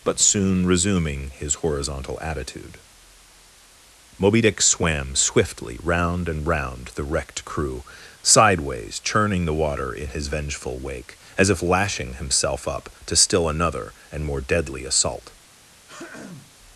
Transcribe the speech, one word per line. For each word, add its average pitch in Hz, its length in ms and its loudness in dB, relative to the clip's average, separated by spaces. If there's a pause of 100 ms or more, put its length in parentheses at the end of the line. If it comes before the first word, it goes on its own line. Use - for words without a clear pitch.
But 87 140 0
soon 95 480 4
resuming 85 640 2
his 73 240 -4
horizontal 69 640 -4
attitude, - 580 -8 (1400)
Moby 104 240 6
Dick 110 220 4
swam 71 520 2
swiftly 60 720 0
round 87 460 0
and 78 180 -4
round 65 480 -4
the 76 80 -6
wrecked 76 420 -4
crew; 67 380 -6 (380)
sideways 71 800 4
churning 104 460 0
the 78 120 0
water 71 340 -2
in 69 180 -8
his 73 180 -6
vengeful 71 560 -6
wake, 65 360 -10 (200)
as 98 120 6
if 92 140 2
lashing 90 520 0
himself 67 520 -2
up - 220 -6 (180)
to 85 80 -2
still 85 320 4
another 76 480 -2 (160)
and 76 140 -6
more 69 160 -4
deadly 69 420 -2
assault. - 480 -2 (1500)